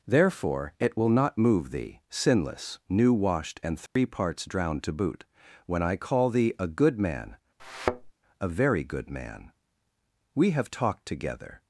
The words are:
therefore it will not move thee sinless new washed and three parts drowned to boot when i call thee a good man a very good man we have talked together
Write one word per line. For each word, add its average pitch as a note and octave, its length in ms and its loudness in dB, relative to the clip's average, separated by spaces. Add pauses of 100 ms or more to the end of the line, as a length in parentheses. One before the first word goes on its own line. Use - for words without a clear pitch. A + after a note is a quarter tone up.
therefore G2 720 2
it A#2+ 180 0
will A2+ 120 2
not B2+ 280 4
move G2+ 340 4
thee A#1+ 380 -8
sinless - 720 0 (100)
new A#2 240 4
washed F#2+ 500 -2
and E2 160 -4
three - 260 -2
parts F#2 400 -4
drowned E2 380 -4
to E2+ 100 -4
boot D#2+ 320 -4 (400)
when F2 180 0
i F2 120 0
call B2+ 340 0
thee A#2 300 2
a F#2 80 -2
good A#2+ 320 2
man B1 380 -4 (1000)
a F#2+ 100 -2
very F#2+ 340 2
good C2 260 -8
man A1+ 420 -10 (840)
we F#3 160 4
have D3 200 -2
talked - 340 -2
together B1+ 540 -8 (100)